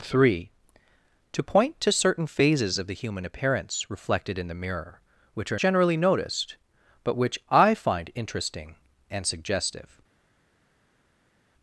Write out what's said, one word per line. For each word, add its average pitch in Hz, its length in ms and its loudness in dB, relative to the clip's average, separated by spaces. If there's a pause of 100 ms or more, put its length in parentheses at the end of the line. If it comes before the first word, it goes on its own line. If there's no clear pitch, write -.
Three, 117 460 2 (840)
To 170 100 -2
point 254 360 2
to - 120 2
certain 180 340 2
phases 135 540 2
of 92 80 -6
the 98 80 -6
human 98 280 -8
appearance 117 680 -4
reflected 98 500 -4
in 87 80 -6
the 85 80 -6
mirror 87 440 -8 (360)
which 104 160 -4
are - 80 -2
generally 180 380 4
noticed 160 600 0 (460)
but 120 140 0
which 123 240 -2 (100)
I 185 240 6
find 90 400 -2
interesting 85 600 -8 (340)
and 98 160 -6
suggestive. - 720 -4 (1700)